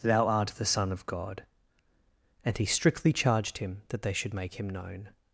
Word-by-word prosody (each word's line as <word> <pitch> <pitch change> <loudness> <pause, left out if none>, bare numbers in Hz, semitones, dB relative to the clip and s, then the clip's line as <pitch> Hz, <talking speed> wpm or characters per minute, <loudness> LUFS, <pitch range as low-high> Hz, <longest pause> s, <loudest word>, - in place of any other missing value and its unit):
Thou 115 0 +4
art 105 -2 +2
the 115 - -3
Son 95 -1 +3
of 95 0 -7
God. - - -7 1.0
And - - -1
he - - 0
strictly 160 - +4
charged 115 -10 +2
him 100 -1 -7
that - - -5
they 100 -2 -2
should 100 +2 -2
make 95 -1 -6
him 100 -4 -7
known. 95 +1 -10
100 Hz, 190 wpm, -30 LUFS, 95-110 Hz, 1.0 s, Thou